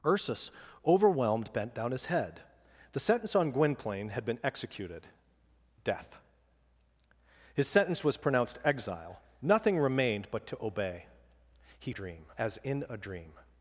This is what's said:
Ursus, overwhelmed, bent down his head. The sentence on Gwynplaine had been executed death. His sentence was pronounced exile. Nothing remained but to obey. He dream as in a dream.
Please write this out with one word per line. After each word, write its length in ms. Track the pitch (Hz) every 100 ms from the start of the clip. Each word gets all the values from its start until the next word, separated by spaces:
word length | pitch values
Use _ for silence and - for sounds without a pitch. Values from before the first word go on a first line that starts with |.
Ursus, 460 | 147 196 - 110 - - - -
overwhelmed, 680 | - 185 208 151 117 113 104
bent 220 | 113 110
down 160 | 120 120
his 140 | 127
head. 360 | - 170 95 80 - _ _ - -
The 60 | -
sentence 360 | - 233 226
on 160 | 196 160
Gwynplaine 580 | 127 151 139 110 98 107
had 160 | 104
been 140 | 110 117
executed 640 | 139 - - - 92 82 - _ _ _ _ _ _ _
death. 380 | - 98 - - _ _ _ _ _ _ _ _ _ _ _ - -
His 140 | - 139
sentence 360 | 202 196 175
was 140 | 151 -
pronounced 420 | 147 131 120 -
exile. 580 | 151 139 107 85 82 - _ _
Nothing 360 | 143 214 220 180
remained 500 | 135 131 127 104 98
but 140 | 113 -
to 100 | -
obey. 460 | 110 98 95 87 - - _ _ _ - - -
He 140 | -
dream 360 | 117 92 82 80 -
as 200 | 113 -
in 220 | 131 139 143
a 80 | 113
dream. 360 | 98 92 82 - - _